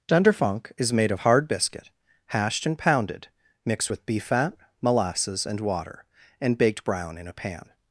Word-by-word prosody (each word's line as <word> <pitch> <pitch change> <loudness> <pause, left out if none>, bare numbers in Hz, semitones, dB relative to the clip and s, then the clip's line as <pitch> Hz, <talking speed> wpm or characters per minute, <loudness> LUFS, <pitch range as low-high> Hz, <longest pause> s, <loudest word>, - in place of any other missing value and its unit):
Dunderfunk 165 - +4
is 125 -3 +1
made 110 -2 +3
of 100 -1 -3
hard 120 +7 +5
biscuit, - - -1 0.4
hashed 110 +4 -1
and 160 0 -1
pounded, 130 - +1 0.4
mixed - - 0
with - - -7
beef 105 -3 -3
fat, - - +1 0.3
molasses, 100 -5 +1
and 105 0 -5
water, 90 -8 -5 0.3
and 125 -3 +1
baked 110 -3 +2
brown 85 -5 -4
in 90 0 -13
a 90 - -13
pan. - - -10
110 Hz, 165 wpm, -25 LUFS, 95-120 Hz, 0.4 s, hard